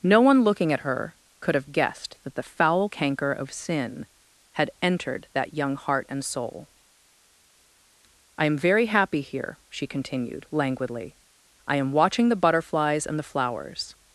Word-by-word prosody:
No 205 Hz, +4 st, +8 dB
one 265 Hz, +1 st, +8 dB
looking 185 Hz, -7 st, +3 dB
at 135 Hz, -, +1 dB
her -, -, -4 dB, 0.2 s
could -, -, 0 dB
have 145 Hz, +1 st, -1 dB
guessed -, -, -1 dB
that -, -, -12 dB
the -, -, -5 dB
foul 170 Hz, +5 st, +2 dB
canker 140 Hz, -6 st, -1 dB
of 135 Hz, -1 st, -6 dB
sin 145 Hz, -9 st, -5 dB, 0.5 s
had -, -, 0 dB
entered 180 Hz, -7 st, -1 dB
that 135 Hz, +3 st, -2 dB
young 140 Hz, -3 st, -1 dB
heart 140 Hz, -1 st, -1 dB
and 140 Hz, 0 st, -6 dB
soul. -, -, -6 dB, 1.7 s
"I 155 Hz, -, +3 dB
am 150 Hz, 0 st, +2 dB
very 205 Hz, +9 st, +4 dB
happy 195 Hz, -8 st, +3 dB
here," 135 Hz, 0 st, -8 dB
she 140 Hz, -, -6 dB
continued, 130 Hz, -3 st, -6 dB
languidly. 130 Hz, -5 st, -3 dB, 0.5 s
"I 140 Hz, -, +1 dB
am 135 Hz, 0 st, -1 dB
watching 190 Hz, +10 st, +5 dB
the 235 Hz, -, +4 dB
butterflies 160 Hz, -3 st, +2 dB
and 155 Hz, -, -4 dB
the 150 Hz, -, -6 dB
flowers. 125 Hz, -1 st, -4 dB
150 Hz, 155 wpm, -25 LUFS, 135-180 Hz, 1.7 s, No